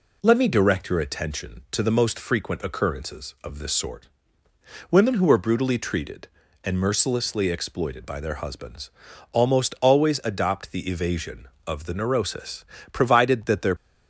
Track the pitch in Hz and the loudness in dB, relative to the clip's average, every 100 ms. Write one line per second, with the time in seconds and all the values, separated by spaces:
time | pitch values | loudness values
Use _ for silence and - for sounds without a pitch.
0 | _ _ 214 233 247 117 98 95 - 87 | _ _ 4 4 4 4 4 2 0 -2
1 | 71 - 78 73 53 55 - - 110 113 | -2 -6 -6 -8 -12 -16 -8 -4 0 2
2 | 117 - - 117 - 87 80 - 95 67 | 0 -2 -4 -4 -4 -8 -6 -2 -2 -2
3 | 67 - - _ - 71 73 - 65 57 | -12 -14 -18 _ -14 -10 -6 -4 -6 -12
4 | - _ _ _ _ _ _ - - 180 | -20 _ _ _ _ _ _ -20 4 4
5 | 233 233 175 117 110 117 131 120 - 87 | 6 4 4 4 4 0 2 -2 -2 -4
6 | 71 - - _ _ _ 98 92 95 104 | -4 -12 -18 _ _ _ -4 0 0 0
7 | 135 123 120 107 95 85 - 92 76 64 | 0 -2 -2 0 0 -2 -6 -4 -6 -6
8 | - 71 78 71 73 67 60 62 - _ | -10 -8 -6 -6 -8 -10 -14 -14 -18 _
9 | - - - 117 123 131 127 - 127 143 | -20 -20 -4 2 4 4 0 2 6 6
10 | 156 143 110 98 90 98 - 92 85 87 | 4 0 -4 -2 -2 -2 -6 -8 -6 -4
11 | 87 87 - 57 - _ - 76 80 90 | -2 -2 -6 -12 -18 _ -8 -8 -6 -6
12 | 113 131 101 - - - - - - - | -2 -2 -2 -8 -12 -16 -18 -20 -16 0
13 | 123 120 123 127 - 104 101 87 _ _ | 4 6 6 2 0 0 2 -2 _ _